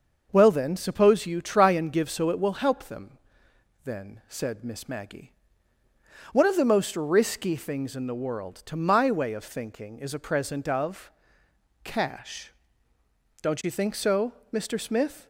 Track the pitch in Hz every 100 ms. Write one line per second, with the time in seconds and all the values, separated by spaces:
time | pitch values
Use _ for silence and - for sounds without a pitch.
0 | _ _ _ 196 214 151 135 180 - -
1 | 208 220 175 170 - 208 190 170 160 160
2 | 151 - 165 180 196 190 269 254 - -
3 | 98 - _ _ _ _ _ _ 135 104
4 | 98 107 _ - 135 107 117 110 - 120
5 | 101 - 135 _ _ _ _ _ _ _
6 | _ - - 247 370 381 247 208 - 180
7 | 151 185 226 - 190 156 - 139 131 135
8 | 127 120 131 113 95 - - 160 165 208
9 | 262 185 127 107 - 139 110 - 107 117
10 | 139 143 - 147 135 143 139 131 156 190
11 | - _ _ _ _ _ _ _ - 233
12 | 165 - - - - _ _ _ _ _
13 | _ _ _ _ 156 151 180 175 202 -
14 | 214 196 233 - _ 214 - 226 - 226
15 | 285 -